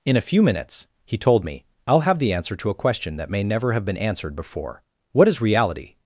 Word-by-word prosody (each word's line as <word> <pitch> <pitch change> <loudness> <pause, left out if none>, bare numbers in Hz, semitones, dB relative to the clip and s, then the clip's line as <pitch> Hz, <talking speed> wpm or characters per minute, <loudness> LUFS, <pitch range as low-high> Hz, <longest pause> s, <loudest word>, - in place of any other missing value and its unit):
"In 130 -3 +3
a 115 - -2
few 195 +4 +4
minutes," 200 - 0 0.2
he - - -5
told 115 -7 +3
me, 70 -6 -10 0.2
"I'll 150 +6 +5
have 185 +3 +2
the 125 - 0
answer 85 -2 -4
to - - -3
a - - -10
question 80 -1 -2
that 80 - -8
may 100 +1 -2
never 115 +4 -1
have 115 -3 -2
been 100 -3 -4
answered 95 -8 -4
before: - - -10 0.3
what - - +7
is - - +2
reality? 110 0 0
110 Hz, 240 wpm, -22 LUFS, 90-125 Hz, 0.3 s, what